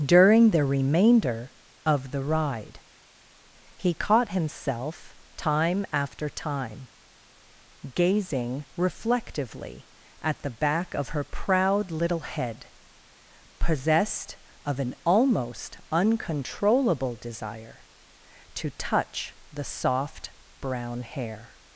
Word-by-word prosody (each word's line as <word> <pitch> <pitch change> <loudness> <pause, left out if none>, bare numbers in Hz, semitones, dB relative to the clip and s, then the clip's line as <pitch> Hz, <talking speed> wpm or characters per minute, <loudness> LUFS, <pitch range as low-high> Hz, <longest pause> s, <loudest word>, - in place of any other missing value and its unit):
During 195 +9 +9
the 165 -8 +3
remainder 140 - +4 0.3
of 145 -4 +2
the 140 0 -3
ride 145 -7 -2 1.0
he 180 - +1
caught 220 +7 +3
himself 155 - -3 0.2
time 165 +5 +1
after 140 +1 -2
time 135 -5 -6 1.1
gazing 150 -8 0
reflectively 185 - -3 0.4
at 155 -1 -1
the 145 - -4
back 150 +8 -1
of 140 - -3
her 150 -2 -2
proud 190 +3 +1
little 170 +1 -1
head, 120 -5 -6 0.9
possessed 160 +5 +1 0.3
of 145 -2 -2
an 130 -2 -3
almost 175 - +2
uncontrollable 175 - +1
desire 115 -1 -9 0.7
to - - -4
touch - - -2 0.2
the 145 0 -5
soft 135 +3 -1 0.3
brown 120 -2 -5
hair. 115 -2 -9
150 Hz, 95 wpm, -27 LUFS, 130-180 Hz, 1.1 s, During